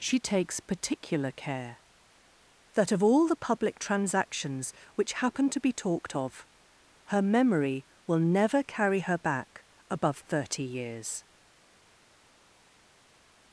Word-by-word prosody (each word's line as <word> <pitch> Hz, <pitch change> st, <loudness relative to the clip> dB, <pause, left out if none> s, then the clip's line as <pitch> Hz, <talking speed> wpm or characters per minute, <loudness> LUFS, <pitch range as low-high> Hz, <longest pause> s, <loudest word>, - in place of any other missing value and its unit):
She 255 Hz, -, +3 dB
takes 205 Hz, -6 st, 0 dB
particular 175 Hz, -, -3 dB
care, 125 Hz, -5 st, -8 dB, 1.0 s
that 210 Hz, -5 st, +3 dB
of 205 Hz, -2 st, +3 dB
all 275 Hz, +10 st, +7 dB
the 335 Hz, 0 st, +3 dB
public 230 Hz, -6 st, -1 dB
transactions 190 Hz, -, -1 dB, 0.2 s
which 205 Hz, -, 0 dB
happen 270 Hz, +3 st, +1 dB
to 280 Hz, -, -2 dB
be 270 Hz, -2 st, +2 dB
talked 175 Hz, -7 st, -3 dB
of, 130 Hz, -3 st, -5 dB, 0.6 s
her 200 Hz, 0 st, +2 dB
memory 190 Hz, -, +3 dB, 0.2 s
will 165 Hz, -2 st, +2 dB
never 200 Hz, +11 st, +4 dB
carry 200 Hz, -6 st, +1 dB
her 180 Hz, -1 st, 0 dB
back 155 Hz, -6 st, -4 dB, 0.2 s
above -, -, 0 dB
thirty 140 Hz, -, -3 dB
years! 120 Hz, -3 st, -6 dB
195 Hz, 115 wpm, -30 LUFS, 140-225 Hz, 1.0 s, all